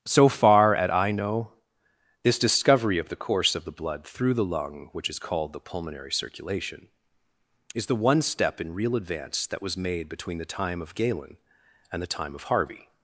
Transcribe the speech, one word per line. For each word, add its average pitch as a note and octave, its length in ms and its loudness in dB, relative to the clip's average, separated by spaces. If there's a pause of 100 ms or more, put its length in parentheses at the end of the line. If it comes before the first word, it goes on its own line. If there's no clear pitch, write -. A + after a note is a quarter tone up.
So C#3 240 8
far G#2+ 460 8
at F#2 160 0
I F#2+ 200 2
know, G#2 400 -2 (720)
this A#2+ 160 4
discovery A2+ 580 4
of E2 120 -4
the F2 60 -8
course - 400 -2
of E2 100 -8
the E2+ 60 -8
blood D#2 320 -8
through B2+ 320 -2
the A2 100 2
lung, D2 480 -6
which E2 160 -6
is D#2 100 -8
called D#2 360 -4
the D2 60 -12
pulmonary D2 520 -8
circulation, - 760 -8 (840)
is A2 120 -6
the C3 100 0
one C3 260 4
step - 380 -2
in E2 140 -6
real A2+ 220 -2
advance E2+ 520 -6
that - 140 -8
was F#2 160 -6
made F2 320 -4
between - 280 -8
the E2 80 -6
time F2+ 360 -6
of D#2 140 -12
Galen A2 420 -2 (540)
and F2 100 -4
the F2 60 -6
time C#2+ 280 -6
of C#2+ 80 -14
Harvey. - 460 -2 (140)